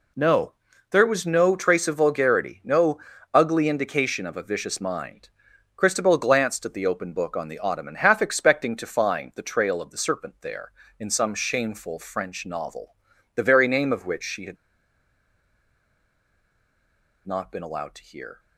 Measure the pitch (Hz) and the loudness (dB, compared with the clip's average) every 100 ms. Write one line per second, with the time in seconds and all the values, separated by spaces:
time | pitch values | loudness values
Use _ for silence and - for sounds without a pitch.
0 | _ - 151 147 - _ _ _ _ 196 | _ -2 2 2 0 _ _ _ _ 4
1 | 226 202 180 165 180 185 - 170 165 151 | 4 2 0 4 4 4 2 2 2 2
2 | 151 143 131 107 67 - 110 147 170 147 | 2 4 4 4 0 -14 0 2 2 0
3 | - - _ 135 160 165 151 147 135 147 | -12 -20 _ 4 4 2 0 -2 -2 -2
4 | 131 - 90 85 82 101 98 - 95 87 | -2 -4 -8 -10 -4 -4 -4 -6 -6 -6
5 | 65 - - _ _ _ _ - 185 185 | -8 -14 -20 _ _ _ _ 0 0 2
6 | 185 160 113 135 131 - 117 98 95 90 | 2 2 4 2 2 -4 -8 -2 -2 -2
7 | 90 85 85 95 80 78 98 80 71 78 | -6 -4 -4 -4 -8 -6 -4 -4 -8 0
8 | 190 214 202 - 156 147 120 113 - - | 2 4 0 2 2 2 -2 -6 -4 0
9 | 107 85 65 - - - 101 87 80 - | 0 -2 -8 -14 -4 -2 0 -2 -6 -6
10 | - 143 - _ 71 50 50 _ - _ | -4 -4 -8 _ -12 -12 -16 _ -20 _
11 | 104 - 110 101 - 131 113 101 - 82 | -6 -2 -2 -2 -4 -4 -4 -8 -10 -12
12 | - 110 95 90 95 85 76 - - _ | -8 -8 -8 -10 -8 -6 -6 -10 -16 _
13 | _ _ _ - 110 131 127 131 139 117 | _ _ _ -2 4 4 4 0 0 -4
14 | 92 82 - - 95 92 _ _ _ _ | -4 -6 -6 -10 -12 -16 _ _ _ _
15 | _ _ _ _ _ _ _ _ _ _ | _ _ _ _ _ _ _ _ _ _
16 | _ _ _ _ _ _ _ _ _ _ | _ _ _ _ _ _ _ _ _ _
17 | _ _ 95 95 - 95 82 78 73 - | _ _ -6 -6 -6 -10 -8 -8 -8 -14
18 | _ 73 60 - _ | _ -16 -16 -18 _